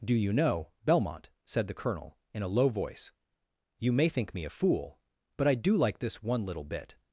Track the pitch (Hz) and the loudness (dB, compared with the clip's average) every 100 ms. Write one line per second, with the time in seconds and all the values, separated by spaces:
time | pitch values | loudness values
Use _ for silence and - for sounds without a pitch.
0 | 107 117 101 113 156 85 78 _ - 165 | 2 2 4 2 2 0 -6 _ 2 2
1 | 90 80 - _ - 123 98 95 127 87 | 2 -6 -16 _ -4 -2 -2 -4 -4 -4
2 | - _ _ 107 95 104 135 104 73 - | -10 _ _ -6 0 2 2 2 -4 -6
3 | - _ _ _ _ _ _ _ 120 123 | -10 _ _ _ _ _ _ _ 0 2
4 | 160 - 107 92 78 - 185 98 71 - | 2 0 -4 -6 -8 0 0 0 -2 -14
5 | _ _ _ - 143 127 160 208 113 - | _ _ _ -2 0 2 2 2 2 0
6 | 120 - 107 123 95 80 73 80 - - | -6 -4 -2 -2 -2 -6 -6 -8 -8 -20
7 | _ | _